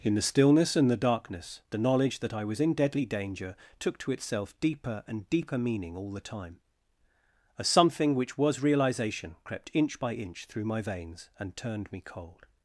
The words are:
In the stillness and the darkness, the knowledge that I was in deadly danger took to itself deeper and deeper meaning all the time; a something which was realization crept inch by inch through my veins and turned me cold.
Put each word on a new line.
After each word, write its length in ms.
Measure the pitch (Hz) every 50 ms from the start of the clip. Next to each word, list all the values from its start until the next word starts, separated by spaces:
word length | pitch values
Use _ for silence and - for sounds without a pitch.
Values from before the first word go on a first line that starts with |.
| -
In 120 | 113 104
the 60 | 104
stillness 540 | - - - 143 139 143 147 160 170 160 -
and 140 | 165 139 123
the 80 | 120
darkness, 640 | 104 135 123 120 110 - - 98 85 - - - - _ _
the 80 | -
knowledge 440 | 107 113 131 131 131 135 131 - -
that 120 | 120 110 113
I 100 | 107 107
was 160 | 107 110 110
in 140 | 151 160 160
deadly 320 | 156 143 139 - 147 135
danger 500 | 104 110 104 98 98 95 - 95 92 - - - - - _
took 180 | - 185 175
to 160 | - - - 127
itself 440 | 123 - - 117 104 101 - - _
deeper 420 | - 160 156 147 - 131 110 104 -
and 220 | - 110 107 101 _
deeper 280 | 160 170 165 - 147
meaning 400 | 123 120 120 113 101 90 82 85
all 160 | 92 98 101 98
the 80 | 98
time; 400 | - - 117 104 92 85 90 _ _ _ _ _ _ _ _ _ _ _ _ _ _ _ _ _ _ _ _
a 80 | - -
something 500 | - - 180 170 165 - - 160 147 143
which 220 | 127 127 - -
was 240 | - 143 151 143 131
realization 760 | 135 147 147 143 135 131 123 - 113 107 104 - - 82 82 _ _
crept 280 | - 113 - _ - -
inch 280 | 165 151 143 - -
by 140 | 131 120
inch 360 | 110 113 110 90 85 - -
through 180 | - - 113 107
my 160 | 110 110 110
veins 480 | 104 110 98 90 85 82 82 - - _ _ _
and 160 | 101 95 -
turned 340 | - - 120 110 107 98 - -
me 80 | 92
cold. 440 | _ - - 98 85 82 85 _ - _ _ _